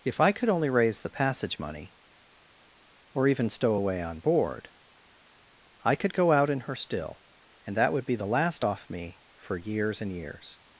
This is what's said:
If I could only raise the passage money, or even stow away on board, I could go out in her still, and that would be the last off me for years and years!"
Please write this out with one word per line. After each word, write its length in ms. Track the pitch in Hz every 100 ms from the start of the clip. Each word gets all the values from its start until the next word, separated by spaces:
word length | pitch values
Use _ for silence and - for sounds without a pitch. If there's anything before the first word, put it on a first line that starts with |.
If 160 | 131 -
I 120 | 165
could 180 | 208 233
only 220 | 175 147
raise 300 | 127 113 104
the 100 | -
passage 480 | - 135 - 95 -
money, 360 | 76 76 95 - - - - - - - - - - - -
or 140 | 139 135
even 240 | 135 113
stow 240 | - 120
away 280 | 104 98 92
on 180 | 82 82
board, 500 | 147 170 85 58 - - - - - - - - - - - -
I 100 | 110
could 200 | 139 196
go 180 | - 175
out 160 | 143 143
in 140 | 139
her 140 | -
still, 480 | 131 - 104 78 - - - - - -
and 100 | 101
that 160 | 131
would 140 | 151 127
be 80 |
the 120 | 113 101
last 380 | 123 170 -
off 280 | 113 98 -
me 320 | 87 87 - -
for 220 | - - 90
years 460 | 98 107 107 104
and 100 | 104
years!" 460 | 90 78 - - - -